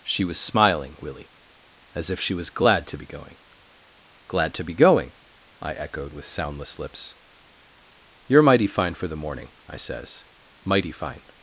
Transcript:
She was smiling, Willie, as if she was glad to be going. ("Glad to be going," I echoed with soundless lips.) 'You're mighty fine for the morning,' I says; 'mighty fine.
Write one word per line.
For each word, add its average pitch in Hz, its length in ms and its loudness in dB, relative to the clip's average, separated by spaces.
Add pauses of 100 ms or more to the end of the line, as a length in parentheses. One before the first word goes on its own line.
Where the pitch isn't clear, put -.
She - 220 -2
was 85 140 -2
smiling, 80 600 2
Willie, - 320 -12 (600)
as 85 160 -4
if 95 100 -2
she - 140 -2
was 87 160 -4
glad 101 380 4
to - 100 -10
be - 80 -12
going. - 320 -16 (880)
("Glad 80 280 -2
to 92 80 -6
be 82 100 -8
going," 107 400 4 (480)
I 76 120 -6
echoed 71 380 -8
with 73 140 -14
soundless 73 540 -6
lips.) - 380 -8 (1080)
'You're 143 160 8
mighty 123 260 6
fine 87 280 -2
for 90 120 -6
the 78 140 -6
morning,' 69 300 -8 (180)
I 76 80 -12
says; - 500 -10 (380)
'mighty 95 300 0
fine. - 300 -10 (200)